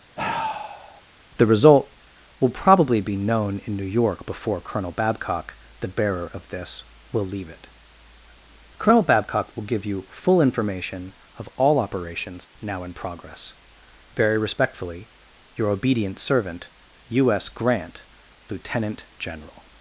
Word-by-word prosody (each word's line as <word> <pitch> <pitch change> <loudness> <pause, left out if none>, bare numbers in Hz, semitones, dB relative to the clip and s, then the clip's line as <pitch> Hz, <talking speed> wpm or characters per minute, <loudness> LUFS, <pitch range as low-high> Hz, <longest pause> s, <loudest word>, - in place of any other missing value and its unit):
The 120 - +7
result 135 +6 +8 0.5
will 130 -2 +3
probably 155 - +6
be 100 0 -4
known 100 -1 -1
in 110 -4 -5
New 100 0 -5
York 115 +3 0
before - - -4
Colonel 95 -4 -6
Babcock 110 +5 -3 0.2
(the - - -5
bearer 90 -3 -2
of - - -13
this) - - -7 0.3
will 105 -3 -1
leave 95 -2 -8
it. 80 - -18 1.1
Colonel 225 +1 +6
Babcock 160 - +1
will 115 - -7
give 105 -1 -3
you 100 -2 -5
full 180 -2 +3
information 95 - -2 0.2
of - - -11
all 140 +3 +5
operations 90 -4 -5
now 100 -4 -6
in 90 - -10
progress. - - -8 0.6
Very 110 0 +3
respectfully 95 -2 -2 0.5
your 110 -3 0
obedient 105 -1 0
servant, 95 -11 0 0.4
U 125 +2 +3
S - - 0
GRANT, 115 -7 -2 0.5
Lieutenant 110 -3 -5
General. 80 -2 -10
105 Hz, 125 wpm, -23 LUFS, 95-120 Hz, 1.1 s, result